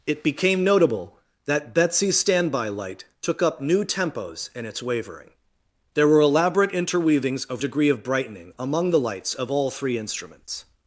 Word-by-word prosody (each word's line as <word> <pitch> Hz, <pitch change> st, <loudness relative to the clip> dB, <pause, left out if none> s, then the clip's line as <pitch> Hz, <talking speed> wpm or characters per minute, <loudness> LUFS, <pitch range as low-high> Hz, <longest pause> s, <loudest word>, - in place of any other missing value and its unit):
It 150 Hz, 0 st, -2 dB
became 185 Hz, +5 st, +2 dB
notable 195 Hz, -4 st, +3 dB, 0.3 s
that 145 Hz, +1 st, -2 dB
Betsy's 170 Hz, +3 st, +3 dB
standby 170 Hz, -, +1 dB
light 100 Hz, -2 st, -9 dB, 0.2 s
took 170 Hz, 0 st, -3 dB
up 160 Hz, -5 st, +1 dB
new 175 Hz, +9 st, +2 dB
tempos 185 Hz, -5 st, -4 dB
in 120 Hz, -2 st, -8 dB
its 110 Hz, +1 st, -8 dB
wavering. 120 Hz, -2 st, -6 dB, 0.6 s
There 150 Hz, 0 st, +4 dB
were 150 Hz, 0 st, +7 dB
elaborate 175 Hz, +7 st, +4 dB
interweavings 155 Hz, -7 st, 0 dB
of 125 Hz, +1 st, -6 dB
degree 145 Hz, +1 st, +1 dB
of 135 Hz, -7 st, +1 dB
brightening 110 Hz, -9 st, -5 dB
among 155 Hz, +8 st, -1 dB
the 165 Hz, -, +4 dB
lights 110 Hz, -7 st, -4 dB
of 130 Hz, 0 st, -6 dB
all 140 Hz, -1 st, 0 dB
three 125 Hz, -2 st, -3 dB
instruments. 110 Hz, -2 st, -8 dB
150 Hz, 160 wpm, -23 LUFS, 125-175 Hz, 0.6 s, were